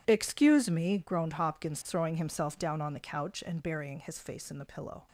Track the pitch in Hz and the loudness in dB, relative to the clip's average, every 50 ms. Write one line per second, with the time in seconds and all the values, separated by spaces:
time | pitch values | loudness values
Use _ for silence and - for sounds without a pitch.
0 | _ - 220 208 - - - - 285 294 302 294 240 196 170 165 165 180 202 196 | _ 6 4 4 4 -6 2 6 8 8 8 8 6 4 2 2 2 2 0 0
1 | 160 - 185 170 165 160 156 160 170 156 156 - - 160 151 - - - - 175 | 0 -2 -2 0 0 -2 0 0 0 0 0 -4 -6 -6 -6 -6 -6 -2 0 0
2 | 165 160 165 160 165 147 - - 156 147 - - 175 160 151 156 151 151 143 - | 0 0 0 -2 -2 -2 -2 -2 -2 -2 -2 -2 -2 -2 -2 -2 -4 -4 -6 -8
3 | - - - 147 143 - - - - - 170 160 - 175 160 151 147 139 139 143 | -10 -6 -6 -4 -4 -4 -8 -10 -8 -6 -6 -6 -4 -4 -4 -4 -6 -8 -10 -12
4 | - - 156 - - - - 147 - - 151 143 139 - - - 107 - - - | -12 -12 -12 -12 -12 -12 -12 -12 -12 -12 -12 -12 -12 -12 -12 -12 -10 -10 -12 -14
5 | - _ | -16 _